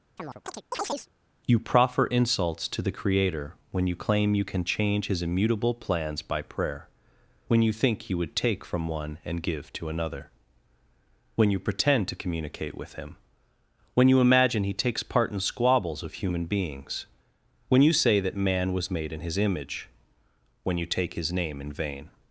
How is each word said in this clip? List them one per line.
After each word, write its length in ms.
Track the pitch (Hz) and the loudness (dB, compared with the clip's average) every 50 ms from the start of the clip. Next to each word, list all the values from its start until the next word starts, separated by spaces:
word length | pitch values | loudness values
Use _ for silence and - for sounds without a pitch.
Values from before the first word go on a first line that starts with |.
| _ _ _ - 175 143 120 113 _ - - - - _ 508 - 403 - - - - _ _ _ _ _ _ _ _ | _ _ _ -14 -14 -14 -14 -12 _ -12 -12 -12 -12 _ -8 -6 -4 -4 -6 -8 -8 _ _ _ _ _ _ _ _
You 140 | - 120 110 | 2 2 2
proffer 460 | - - - 123 123 127 - - 123 | 2 2 2 2 2 2 2 -2 0
insults 640 | - 123 123 123 113 - - 92 85 80 - - - | 2 2 0 0 0 0 -2 -2 -2 -2 -4 -8 -8
to 120 | - - | -6 -4
the 100 | 92 98 | -4 -4
Creator 640 | 95 - - 101 95 98 98 92 80 76 71 76 - _ _ _ | -4 -2 0 2 2 2 2 0 0 -4 -8 -8 -12 _ _ _
when 160 | - 92 92 | -2 0 2
you 80 | 90 87 | 2 0
claim 400 | - - - 107 104 104 104 104 | -2 0 0 2 2 2 2 2
you 100 | 101 98 | 2 0
can 220 | - - 98 | 0 -2 -4
change 460 | 87 - - - 107 104 101 104 101 - | -2 -2 -2 -2 0 0 0 -2 -2 -2
His 120 | 98 85 | -2 -2
immutable 540 | 87 85 87 92 104 113 117 107 117 120 117 | 0 0 2 2 2 2 0 0 0 -2 -2
plans 480 | - - - 90 85 80 76 76 73 | -4 -2 -2 -2 -2 0 -4 -6 -8
by 180 | - - 80 76 | -6 -4 -4 -4
prayer; 480 | 73 _ - - 90 76 71 71 - _ _ _ _ _ _ _ _ _ _ _ _ | -4 _ -4 -2 -2 -2 -2 -6 -12 _ _ _ _ _ _ _ _ _ _ _ _
when 140 | _ 117 117 | _ 4 4
you 140 | 113 110 107 | 4 2 2
think 280 | - - 127 110 110 | 2 0 0 0 -2
he 120 | - - 92 | -4 -4 -2
would 200 | 87 87 80 - | -2 -2 -4 -4
take 300 | - - 120 104 - - | -2 0 0 -2 -2 -4
from 240 | - - 85 82 80 | -6 -4 -2 -2 -2
one 300 | 80 78 76 76 76 - | -2 -4 -4 -6 -8 -8
and 200 | _ 85 85 85 | _ -6 -6 -4
give 280 | 80 87 80 73 - - - | -2 -4 -4 -4 -8 -10 -10
to 160 | - - 78 | -8 -6 -4
another; 400 | 78 82 82 80 73 69 - - _ _ _ _ _ _ _ _ _ _ _ _ _ _ _ _ _ _ _ _ _ | -4 -2 -4 -4 -6 -8 -12 -14 _ _ _ _ _ _ _ _ _ _ _ _ _ _ _ _ _ _ _ _ _
when 160 | - 110 104 | 2 4 4
you 80 | 98 95 | 4 0
pretend 500 | - - 95 - - 147 143 123 95 - | 0 -2 -2 0 2 2 2 2 2 -2
to 80 | - | -6
communicate 580 | - - 92 85 82 78 73 - - 80 76 - | -6 -4 -2 -2 -2 -4 -6 -6 -6 -8 -6 -6
with 200 | - 73 - - | -8 -10 -10 -10
Him; 240 | - 73 76 82 - _ _ _ _ _ _ _ _ _ _ _ _ _ _ | -12 -12 -12 -14 -18 _ _ _ _ _ _ _ _ _ _ _ _ _ _
when 160 | _ 123 131 131 | _ 6 6 8
you 100 | 131 131 | 8 8
imagine 460 | 127 123 127 127 127 127 117 107 101 | 6 6 6 6 4 4 2 0 0
He 80 | 101 | 0
takes 300 | 98 - - 123 117 - | -2 -2 -2 -2 -2 -2
part 280 | - - - 123 117 - | -8 0 2 2 2 2
in 80 | 104 98 | -2 -4
squabbles 640 | - - - - 117 127 127 127 90 85 78 73 | -4 -4 -2 0 2 4 4 4 2 -2 -6 -6
of 120 | 85 78 - | -8 -10 -8
human 320 | - - 92 87 85 85 | -4 -2 -2 0 -2 -2
beings; 580 | 85 104 101 92 78 69 69 69 - - - - _ _ _ _ _ _ _ _ _ _ _ _ _ | -2 -2 -2 -2 -4 -6 -10 -10 -10 -12 -12 -12 _ _ _ _ _ _ _ _ _ _ _ _ _
when 140 | 127 131 | 6 8
you 100 | 139 156 | 8 6
say 260 | 165 - - 123 107 101 | 6 4 4 4 4 4
that 160 | 92 92 - | 2 0 -2
man 380 | 98 98 95 92 92 92 92 | 0 0 2 2 2 2 2
was 180 | 92 92 90 - | 0 -2 -2 -2
made 220 | 92 82 78 78 | -2 -2 -2 -4
in 80 | 80 76 | -6 -6
His 160 | 80 85 80 | -4 -2 0
image; 540 | 98 107 101 95 76 69 - - - - - _ _ _ _ _ _ _ _ _ _ _ _ _ _ | 0 2 2 0 -2 -4 -8 -10 -12 -12 -14 _ _ _ _ _ _ _ _ _ _ _ _ _ _
when 160 | _ 92 90 85 | _ -2 0 0
you 80 | 85 | -2
take 260 | 82 - 95 90 82 | -2 -2 -2 -2 -2
His 220 | - - 82 - 87 | -4 -6 -4 -2 -2
name 260 | 92 87 78 73 69 | -2 -2 -2 -4 -6
in 100 | 69 73 | -8 -8
vain. 380 | 76 80 80 73 69 69 73 - _ _ _ _ | -4 -4 -4 -4 -6 -8 -12 -16 _ _ _ _